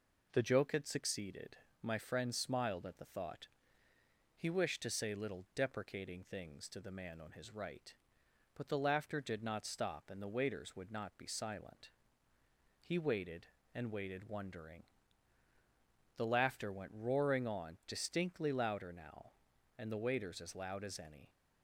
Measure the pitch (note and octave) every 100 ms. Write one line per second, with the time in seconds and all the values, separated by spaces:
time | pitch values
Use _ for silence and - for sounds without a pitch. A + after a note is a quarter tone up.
0 | _ _ _ - A#2 B2+ D3 D#3 - C#3+
1 | - - G2 - - - - _ A2+ A2
2 | - B2+ B2 A#2 - B2+ A#2+ F2+ F#2 -
3 | - G2+ E2+ - - _ _ _ _ _
4 | _ _ _ _ E3 F3+ E3+ - A#2+ -
5 | A2 G2+ G#2+ F#2 F#2 - C3 - G2 G2+
6 | F#2+ F2+ F#2 G2 E2+ C#2+ - G2+ G2 F#2+
7 | F2+ D#2+ D#2+ G2 G#2+ G#2 F#2 C#2 - -
8 | _ _ _ _ _ - C#3+ D3 C#3+ D3+
9 | - D3+ B2+ A2 A2 G#2+ - - G#2+ D2+
10 | - G2 G2+ A2+ C3+ F2+ - - F#2+ G#2+
11 | G2 - - - A2 G2+ - - - _
12 | _ _ _ _ _ _ _ _ - F3
13 | D#3 G#2+ F2+ E2+ - _ _ A#2+ A#2+ G#2
14 | F#2+ F#2+ G#2 G#2 G2 E2+ D#2 E2 - _
15 | _ _ _ _ _ _ _ _ _ _
16 | _ - A2+ A#2+ C3 - G#2 G2 F#2 G#2+
17 | A#2 C3+ C#3+ C3 A#2+ G2+ E2 E2+ - -
18 | - E3 F3+ - D3+ C3 A2+ G2+ F#2 F2
19 | D#2 - - _ _ _ _ - A2 G#2+
20 | A#2+ C3 G2 F2+ - F#2 F#2 G2 G2+ F2+
21 | D#2 C#2+ - _ _ _